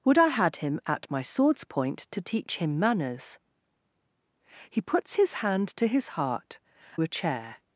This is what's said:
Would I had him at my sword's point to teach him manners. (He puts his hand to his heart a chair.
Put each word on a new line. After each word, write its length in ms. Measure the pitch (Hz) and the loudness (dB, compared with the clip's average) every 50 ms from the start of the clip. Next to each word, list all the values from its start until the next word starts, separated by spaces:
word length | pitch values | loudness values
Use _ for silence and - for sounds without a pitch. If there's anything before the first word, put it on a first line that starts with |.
| _ | _
Would 140 | 262 277 | 6 6
I 120 | 330 330 320 | 6 6 6
had 280 | 269 226 190 165 - | 4 2 2 2 2
him 240 | - 160 147 143 - _ | 0 -2 -2 -2 -2 _
at 240 | - 151 - - - | -4 -4 -4 -4 -4
my 100 | 143 135 | -4 -4
sword's 420 | 127 - - - 269 302 302 - - | -4 -4 2 4 4 4 4 2 -4
point 440 | _ - 151 131 131 - - - _ | _ -2 -2 -2 -2 -4 -6 -12 _
to 120 | - 202 | -8 -8
teach 360 | 180 - - 220 - - - | -6 -2 -4 -4 -4 -4 -6
him 220 | - 175 151 147 151 | -2 -2 -2 0 2
manners. 580 | 196 226 240 190 143 127 123 123 - - - - _ _ _ _ _ _ _ _ _ _ _ _ _ _ _ _ _ _ _ _ _ _ - - - | 2 2 2 0 -2 -4 -6 -8 -12 -14 -16 -16 _ _ _ _ _ _ _ _ _ _ _ _ _ _ _ _ _ _ _ _ _ _ -20 -20 -20
(He 140 | _ - 233 | _ -4 -4
puts 320 | - - - 359 - - - | -2 0 0 0 0 0 2
his 320 | - 403 349 - - - | 2 2 2 2 -2 -2
hand 220 | 208 190 190 202 - - | 0 0 0 0 -2 -2
to 80 | - 226 | -2 0
his 320 | 220 240 269 - - - | 2 2 0 -2 -2 -4
heart 420 | - 143 131 120 - _ _ - - _ _ _ _ - - - - | -2 -2 0 -2 -4 _ _ -20 -20 _ _ _ _ -20 -12 -4 -2
a 80 | 160 160 | -2 -2
chair. 480 | - - - 165 135 117 113 113 113 - _ _ _ | -2 -2 -2 -2 -2 -2 -6 -12 -18 -20 _ _ _